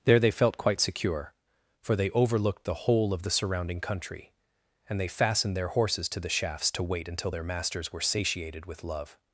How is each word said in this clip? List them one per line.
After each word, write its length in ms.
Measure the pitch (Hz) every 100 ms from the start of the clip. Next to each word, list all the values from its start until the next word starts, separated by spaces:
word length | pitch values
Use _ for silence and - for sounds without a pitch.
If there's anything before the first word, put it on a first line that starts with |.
There 140 | - 117
they 120 | 113
felt 260 | - 120 -
quite 220 | - 98
secure, 540 | - - 101 78 73 _ _ _ _ _
for 160 | -
they 140 | 101 98
overlooked 540 | 120 123 113 104 -
the 240 | - 85 -
whole 260 | 113 107
of 80 | 92
the 80 | 87
surrounding 500 | - 98 92 87 87
country, 540 | - 98 - - - _ _ _ _ _ _
and 100 | 101
they 80 | 92
fastened 480 | - 110 110 104
their 140 | 92 90
horses 400 | 120 107 - 87
to 100 | -
the 100 | 85
shafts 420 | - 87 78 -
to 120 | -
wait 240 | 87 87 82
until 240 | 85 98
their 140 | 87
masters 480 | 85 87 85 90 82
were 100 | 82
satiated 640 | - 107 98 90 80 80 85
with 180 | 80
love. 360 | 87 78 73 - _